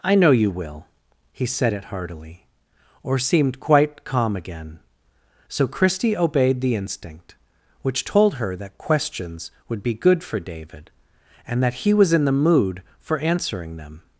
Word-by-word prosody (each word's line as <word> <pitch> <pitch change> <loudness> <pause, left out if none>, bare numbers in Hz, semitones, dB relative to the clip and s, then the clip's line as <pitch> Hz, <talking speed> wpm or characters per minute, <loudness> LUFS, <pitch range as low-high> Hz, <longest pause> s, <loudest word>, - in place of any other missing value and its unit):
"I 195 +2 +3
know 180 -6 +7
you 110 -5 +4
will." 80 -5 -9 0.4
He 125 - -4
said 125 -2 0
it 100 -1 -7
heartily, 85 -3 -11 0.6
or 135 0 -1
seemed 135 0 +1
quite 150 +1 +3
calm 115 -6 -1
again; 80 -3 -11 0.7
so 140 - 0
Christie 190 - +1
obeyed 135 -7 +2
the 130 -2 0
instinct 85 -5 -9 0.5
which 130 0 -1
told 210 0 +4
her 115 -8 -4
that 100 0 -13
questions 120 - -3 0.2
would 115 -3 -5
be 115 +3 -2
good 180 +9 +3
for 110 - -5
David, 80 -3 -13 0.6
and 120 +1 -2
that 125 -1 +1
he 205 +12 +1
was 200 -5 +5
in 165 -3 +4
the 135 - +2
mood 135 - +2 0.2
for 155 - -3
answering 110 - -3
them. 75 0 -15
125 Hz, 160 wpm, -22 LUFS, 90-150 Hz, 0.7 s, know